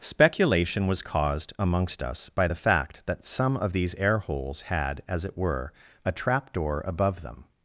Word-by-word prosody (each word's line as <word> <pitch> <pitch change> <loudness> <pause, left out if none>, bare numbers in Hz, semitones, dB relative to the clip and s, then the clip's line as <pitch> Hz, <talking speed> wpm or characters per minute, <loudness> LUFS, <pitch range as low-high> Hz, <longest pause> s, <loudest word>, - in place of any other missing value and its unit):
Speculation 85 +4 +4
was 95 -1 +1
caused 75 +1 -1
amongst 90 -3 +1
us 65 -3 -4
by - - +2
the - - 0
fact - - +1
that - - -5
some 130 +1 +2
of 105 -6 -2
these 90 -2 0
air 100 +3 +3
holes 70 -7 -5
had 70 -1 -2
as 90 0 -2
it 95 - -8
were 85 -9 -2 0.3
a - - 0
trap 130 +1 -1
door 75 -4 -2
above 95 0 -1
them. 75 - -14
90 Hz, 180 wpm, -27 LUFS, 75-100 Hz, 0.3 s, Speculation